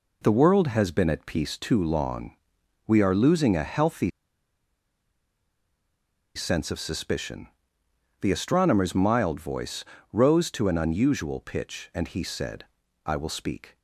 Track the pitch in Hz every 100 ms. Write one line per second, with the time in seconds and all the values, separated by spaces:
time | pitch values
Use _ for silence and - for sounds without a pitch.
0 | _ _ - 107 160 202 156 107 95 85
1 | 82 73 - 82 73 - - 117 82 80
2 | 67 60 58 _ _ _ _ _ - 110
3 | 98 95 131 170 139 85 71 - 160 -
4 | 92 _ _ _ _ _ _ _ _ _
5 | _ _ _ _ _ _ _ _ _ _
6 | _ _ _ - - 85 - 85 - 78
7 | - 82 - 52 - _ _ _ _ _
8 | _ _ 101 87 - 175 185 107 90 95
9 | 98 120 92 71 76 65 62 - - -
10 | _ 98 135 165 170 - 98 85 82 82
11 | 139 117 76 67 - 98 - - - 87
12 | 80 92 - - 73 - - _ _ _
13 | - 76 78 - - 60 - _